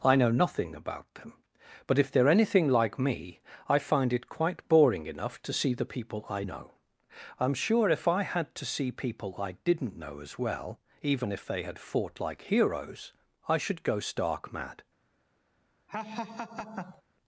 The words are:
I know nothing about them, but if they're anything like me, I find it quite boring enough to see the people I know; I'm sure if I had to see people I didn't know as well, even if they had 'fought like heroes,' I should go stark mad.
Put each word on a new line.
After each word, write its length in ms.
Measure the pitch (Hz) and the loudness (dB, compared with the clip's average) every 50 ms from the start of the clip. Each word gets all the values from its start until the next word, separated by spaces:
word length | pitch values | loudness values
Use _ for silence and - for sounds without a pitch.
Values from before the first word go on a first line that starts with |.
| - | 6
I 120 | 135 131 | 6 6
know 160 | 135 127 117 | 6 6 6
nothing 440 | 117 127 180 165 - - 92 80 78 | 6 4 2 2 2 -4 -4 -4 -6
about 380 | 76 - - 82 76 - _ _ | -8 -8 -8 -8 -8 -12 _ _
them, 200 | - - - - _ _ _ _ _ - - - - - | -16 -16 -16 -18 _ _ _ _ _ -20 -20 -20 -20 -2
but 140 | - 135 135 | 2 2 2
if 120 | 139 - | 2 4
they're 180 | - 135 123 139 | 4 6 6 8
anything 380 | 170 214 220 - - 190 165 | 6 6 4 6 4 4 6
like 300 | 143 127 117 113 110 - | 6 4 4 4 2 0
me, 420 | - 131 139 107 80 78 90 87 _ _ - - - - | -2 -2 0 -2 -4 -8 -12 -14 _ _ -20 -20 -20 -2
I 100 | - 139 | 0 0
find 340 | 147 - - 160 139 131 123 | 0 2 2 2 2 2 2
it 180 | 123 120 - _ | 0 -2 -4 _
quite 380 | - - 160 175 175 - _ | -4 -2 -2 -2 -2 -6 _
boring 380 | _ 160 160 151 131 101 85 78 | _ 8 8 8 8 6 0 -4
enough 360 | 80 76 - 92 123 - - - | -8 -6 -6 -6 -6 -6 -8 -8
to 100 | - 127 | -6 -4
see 200 | - - 139 123 | -2 0 -2 0
the 100 | - 127 | -2 -4
people 400 | - - 131 110 _ 113 107 - | -6 -4 -10 -8 _ -8 -8 -6
I 160 | - 104 101 | -4 -4 -4
know; 300 | 101 92 - - - - _ _ _ _ _ _ _ _ - - - - - _ | -4 -6 -8 -10 -12 -16 _ _ _ _ _ _ _ _ -20 -20 -18 -18 -4 _
I'm 140 | 127 131 | 0 0
sure 380 | 143 - - - 220 233 220 185 | 0 -2 0 2 2 4 4 2
if 160 | 156 - - | 2 2 2
I 160 | 175 170 196 | 2 2 2
had 320 | 185 - - 175 160 _ _ | -2 -2 -2 -2 -4 _ _
to 100 | - 131 | -10 -8
see 260 | - - - 139 127 | -8 -4 -2 -4 -4
people 440 | 123 - - 123 110 - - 95 92 | -4 -4 -6 -6 -4 -6 -8 -10 -6
I 200 | - 101 95 90 _ _ | -6 -6 -6 -8 _ _
didn't 300 | 175 175 - 135 104 85 | 0 0 0 0 -6 -6
know 260 | 82 80 76 71 73 | -8 -12 -10 -10 -12
as 180 | 73 73 - - | -12 -12 -8 -4
well, 400 | 123 113 87 - 73 - 123 _ _ _ _ _ | -4 -4 -4 -4 -6 -10 -12 _ _ _ _ _
even 280 | - 147 143 123 123 104 | -2 -2 -2 0 -2 -4
if 140 | 101 92 - | -4 -6 -6
they 200 | - 101 92 87 | -6 -4 -4 -4
had 140 | 90 85 - | -6 -10 -12
'fought 400 | - - - 127 101 87 _ - | -12 -4 -2 -2 -2 -2 _ -6
like 300 | 95 80 76 - - - | -6 -6 -6 -8 -4 0
heroes,' 640 | 202 240 220 123 85 73 71 73 - - - - _ _ _ _ _ _ _ | 2 2 2 2 0 -4 -6 -8 -14 -16 -16 -18 _ _ _ _ _ _ _
I 120 | - 160 160 | -2 -2 -2
should 240 | - - 185 - | 0 -4 -6 -4
go 160 | _ - 110 104 | _ -2 -2 -2
stark 520 | - - - - 92 85 80 - - - | -4 -4 -4 -2 -2 -2 -2 -4 -6 -10
mad. 340 | - 80 69 62 - - _ _ _ _ _ _ _ _ _ _ _ _ _ _ _ _ _ _ _ _ _ _ - 214 214 214 214 240 220 208 - - 233 - - - 214 220 220 214 - - - _ _ _ _ _ _ | -10 -10 -10 -10 -12 -18 _ _ _ _ _ _ _ _ _ _ _ _ _ _ _ _ _ _ _ _ _ _ -10 -10 -10 -8 -8 -8 -8 -8 -8 -12 -12 -10 -10 -12 -12 -10 -10 -10 -10 -12 -14 _ _ _ _ _ _